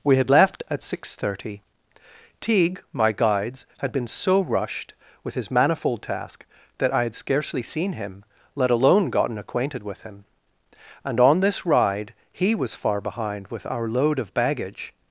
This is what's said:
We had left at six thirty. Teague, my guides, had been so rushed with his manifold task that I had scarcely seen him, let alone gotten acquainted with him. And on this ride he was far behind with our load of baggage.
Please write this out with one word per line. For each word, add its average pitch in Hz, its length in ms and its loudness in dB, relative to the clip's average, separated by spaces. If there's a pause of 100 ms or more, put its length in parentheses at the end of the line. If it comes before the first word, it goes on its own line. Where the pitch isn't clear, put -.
We 139 140 6
had 127 120 0
left 160 400 4
at 147 120 -4
six - 340 -8
thirty. 104 460 -6 (760)
Teague, 185 420 2 (100)
my 113 200 2
guides, 107 540 0 (120)
had 135 140 -6
been 123 160 -2
so 190 340 2
rushed 110 520 -4 (300)
with 131 120 -8
his 123 160 -4
manifold 131 500 2
task 101 440 -8 (340)
that 127 140 0
I 127 100 2
had 117 100 -4
scarcely 139 480 -4
seen 175 320 -4
him, 101 300 -8 (320)
let 127 160 2
alone 135 400 4
gotten 110 260 0
acquainted 120 460 -6
with 101 180 -10
him. 101 240 -16 (800)
And 123 140 -2
on 139 200 8
this 196 260 0
ride 107 480 2 (180)
he 214 240 0
was 147 200 -4
far 104 260 -2
behind 104 480 -6
with 110 160 -8
our 117 220 -4
load 135 300 0
of 117 160 -6
baggage. 120 600 -2 (160)